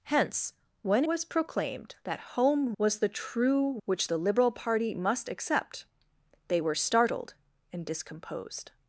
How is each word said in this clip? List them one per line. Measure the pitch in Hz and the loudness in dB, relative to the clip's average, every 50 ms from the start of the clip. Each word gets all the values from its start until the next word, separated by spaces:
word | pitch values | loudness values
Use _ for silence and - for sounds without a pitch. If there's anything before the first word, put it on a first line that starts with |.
| _ | _
Hence, | - 277 285 196 123 - - - - _ _ _ _ _ _ | 2 2 2 2 2 -2 -6 -6 -8 _ _ _ _ _ _
when | - 196 196 240 294 | 0 2 2 2 4
was | 311 330 320 - | 2 0 -2 -4
proclaimed | _ - 330 320 - - 202 160 120 113 - - - - _ _ | _ -2 -2 -2 0 -2 -4 -2 -2 -6 -8 -12 -16 -20 _ _
that | 185 156 - - - | -6 -6 -6 -8 -6
Home | - - 247 277 294 285 285 240 214 | 0 4 4 4 4 4 0 0 0
Was | - 208 214 208 - | 2 2 2 2 2
the | 214 202 | 0 -2
true | - - - - - 233 240 262 277 277 277 277 269 220 _ | 0 -6 -10 -4 0 2 2 4 4 4 2 0 -2 -4 _
which | - 190 - - | -2 0 0 0
the | - 170 160 | -2 0 2
Liberal | 165 196 202 240 247 247 | 2 2 4 4 4 4
party | 233 - - 233 226 220 226 226 - | 2 -2 -2 0 0 2 0 0 -2
must | - 180 190 240 254 - - | 0 0 0 0 0 -4 -8
accept, | - - - - - - - _ - - - _ _ _ _ _ _ _ _ _ _ _ _ _ | -8 -8 -2 0 0 0 0 _ -16 -18 -18 _ _ _ _ _ _ _ _ _ _ _ _ _
they | 180 170 | 0 0
were | 156 160 151 | 2 0 -2
startled | - - - - 233 240 - 139 - - - - _ _ _ _ _ _ _ | -2 0 2 4 4 4 4 2 -4 -6 -10 -14 _ _ _ _ _ _ _
and | - 175 165 | -10 -8 -6
discomposed. | 165 160 - - - 151 160 - - 156 120 92 - - - - - _ _ _ | -6 -6 -6 -8 -12 -14 -14 -10 -8 -8 -8 -8 -10 -12 -12 -14 -14 _ _ _